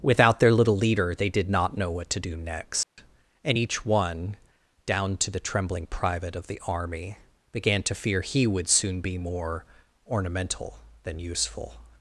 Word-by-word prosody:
Without 125 -4 +7
their 120 -2 +8
little 115 -2 +5
leader 105 -5 +2
they 100 +3 0
did 100 0 0
not 100 - +1
know 95 -4 -2
what 85 0 -7
to - - +1
do 85 -4 -7
next, 80 -5 -4 0.4
and - - +3
each 115 -1 0
one, 100 -2 0 0.5
down 95 0 0
to 100 - +1
the 95 -2 -5
trembling 90 -5 -3
private 90 -2 -4
of - - -9
the - - -9
army, 85 +3 -5 0.3
began 100 -3 +1
to 100 - -1
fear 100 -4 0
he 130 +7 +1
would 95 -5 -1
soon 90 +2 +5
be 90 0 -5
more 85 -2 -6 0.4
ornamental 90 -5 -4 0.3
than 80 - -8
useful. 85 -7 -4
95 Hz, 170 wpm, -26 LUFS, 85-105 Hz, 0.5 s, their